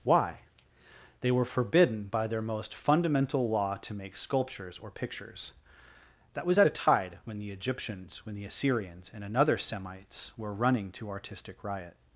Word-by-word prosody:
Why? -, -, +4 dB, 0.8 s
They 125 Hz, -, +3 dB
were 125 Hz, 0 st, +4 dB
forbidden 125 Hz, -, +4 dB
by 110 Hz, +1 st, 0 dB
their 110 Hz, 0 st, -2 dB
most 110 Hz, -1 st, -4 dB
fundamental 140 Hz, -5 st, +3 dB
law 100 Hz, -2 st, +1 dB
to -, -, -6 dB
make 95 Hz, -2 st, -10 dB
sculptures 125 Hz, -10 st, -2 dB
or -, -, -12 dB
pictures. -, -, -7 dB, 0.8 s
That -, -, -5 dB
was 180 Hz, +3 st, +5 dB
at 200 Hz, -, +10 dB
a -, -, +7 dB
tide 90 Hz, -, +3 dB
when 110 Hz, -2 st, -8 dB
the 105 Hz, -1 st, -7 dB
Egyptians, 100 Hz, -2 st, -5 dB
when 110 Hz, -2 st, -8 dB
the 100 Hz, 0 st, -8 dB
Assyrians, 95 Hz, -7 st, -1 dB
and 105 Hz, -, -11 dB
another 125 Hz, +9 st, +4 dB
Semites, 95 Hz, -2 st, -6 dB
were 105 Hz, -2 st, -6 dB
running 115 Hz, -3 st, +2 dB
to 110 Hz, +1 st, -9 dB
artistic 100 Hz, +1 st, -10 dB
riot. 95 Hz, -6 st, -7 dB
110 Hz, 165 wpm, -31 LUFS, 100-125 Hz, 0.8 s, at